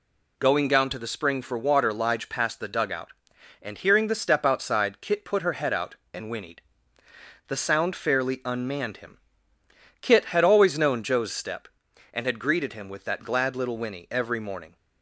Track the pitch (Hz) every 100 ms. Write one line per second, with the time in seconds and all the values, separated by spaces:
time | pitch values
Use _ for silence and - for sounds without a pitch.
0 | _ _ _ _ 131 147 143 139 135 127
1 | 113 - 143 135 123 120 131 139 120 107
2 | 113 117 - - 113 - 104 113 107 85
3 | - - _ _ - - 104 104 185 208
4 | 214 214 - 151 139 131 - 110 101 101
5 | - 208 - 196 170 143 143 98 90 -
6 | _ - 110 113 87 85 _ _ _ _
7 | _ - - - _ 135 - 156 175 180
8 | 160 135 127 131 127 123 127 143 120 95
9 | - - _ _ _ _ _ _ - _
10 | - 226 - 170 175 214 196 147 147 120
11 | 110 127 104 - - 87 - _ _ _
12 | _ - 123 113 123 170 135 110 98 98
13 | - 101 - 123 131 127 123 113 113 92
14 | - 123 117 117 107 95 80 _ _ _